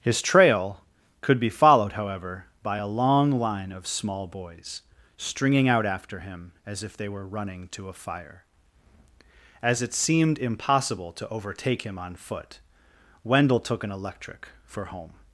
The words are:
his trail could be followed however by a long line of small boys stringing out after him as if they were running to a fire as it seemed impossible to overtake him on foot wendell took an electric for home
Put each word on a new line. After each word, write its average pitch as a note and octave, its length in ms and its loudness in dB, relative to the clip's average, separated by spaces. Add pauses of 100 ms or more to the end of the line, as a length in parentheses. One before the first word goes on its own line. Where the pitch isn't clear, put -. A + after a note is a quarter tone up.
his A#2+ 200 0
trail G#2+ 580 6 (420)
could C3 180 4
be A#2 100 0
followed A#2 420 6
however F#2+ 540 -8 (180)
by G#2 160 -4
a G2+ 100 -6
long C3+ 500 4
line G2+ 340 -2
of F#2 140 -14
small G2 420 -6
boys F2 540 -14 (360)
stringing C3+ 500 2
out A#2 180 4
after F#2+ 340 -6
him F2 320 -14 (140)
as G#2 180 -10
if G2+ 120 -12
they G#2 140 -8
were G2 160 -10
running F#2+ 460 -8
to F#2+ 180 -12
a F#2 40 -14
fire E2+ 500 -12 (1160)
as A#2+ 200 2
it A#2+ 120 -6
seemed D#3+ 440 2
impossible A2+ 760 -2
to - 140 -12
overtake A2 540 -4
him G2 160 -10
on F2+ 180 -10
foot - 440 -12 (680)
wendell C3 340 6
took A#2 240 -4
an G2+ 80 -6
electric - 560 -12 (180)
for G2 200 -10
home E2+ 260 -14 (220)